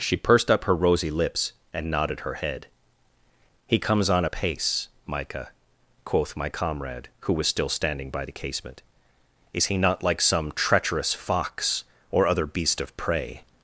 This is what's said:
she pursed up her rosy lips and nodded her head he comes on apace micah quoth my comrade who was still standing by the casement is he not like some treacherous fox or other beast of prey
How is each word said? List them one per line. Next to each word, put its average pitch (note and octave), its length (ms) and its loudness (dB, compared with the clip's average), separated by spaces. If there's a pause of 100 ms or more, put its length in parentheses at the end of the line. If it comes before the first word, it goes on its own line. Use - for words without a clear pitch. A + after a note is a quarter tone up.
she - 160 0
pursed - 320 4
up A2 140 4
her F#2+ 120 4
rosy F2 360 4
lips D#2 420 -2 (200)
and D#2+ 180 -4
nodded D2+ 300 -2
her C2+ 120 -6
head C#2 320 -6 (1000)
he A#2+ 100 4
comes G#2 320 2
on F2+ 160 4
apace - 640 -2 (180)
micah C#2+ 460 -8 (540)
quoth D#2 320 0
my D2 120 -4
comrade C#2+ 600 -4 (120)
who - 120 0
was D#2 160 2
still - 180 0
standing C#2 420 -2
by C#2 160 -4
the C2+ 100 -10
casement - 500 -8 (720)
is F#2 140 0
he G2 100 0
not F#2 260 2
like E2+ 160 2
some D#2 320 0
treacherous - 600 0
fox - 720 -2 (260)
or F2+ 160 4
other E2+ 180 2
beast D#2 360 -2
of - 160 -6
prey D2 480 -4 (180)